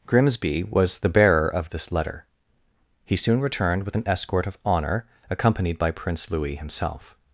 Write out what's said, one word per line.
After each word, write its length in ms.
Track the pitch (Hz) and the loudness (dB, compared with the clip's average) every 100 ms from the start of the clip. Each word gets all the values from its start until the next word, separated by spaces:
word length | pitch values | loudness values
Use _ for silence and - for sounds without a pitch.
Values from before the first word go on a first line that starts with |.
Grimsby 580 | - 120 139 123 80 73 | 4 4 4 0 -2 -4
was 360 | 98 101 92 - | 0 2 2 0
the 100 | 95 | 2
bearer 380 | 95 104 80 80 | 6 6 6 2
of 220 | 87 80 | -2 -4
this 220 | 80 - | -8 -4
letter. 340 | 85 76 - _ _ _ _ _ _ _ _ | -4 -4 -8 _ _ _ _ _ _ _ _
He 100 | _ | _
soon 260 | 95 - 120 | -2 2 0
returned 420 | 139 - 90 87 | 0 -2 -2 -2
with 140 | 95 - | -2 -4
an 120 | 107 | -2
escort 400 | 92 - 92 98 | -2 0 -2 -2
of 100 | - 104 | -6 -2
honor, 400 | 87 73 110 - _ _ | 0 0 -4 -6 _ _
accompanied 480 | 95 117 113 87 82 | 0 0 2 -2 -2
by 140 | 82 | -4
Prince 400 | - - 85 - | -2 -6 -6 -4
Louis 240 | 80 73 71 | -4 -4 -8
himself. 600 | 76 - 80 73 - _ _ | -6 -4 -4 -8 -20 _ _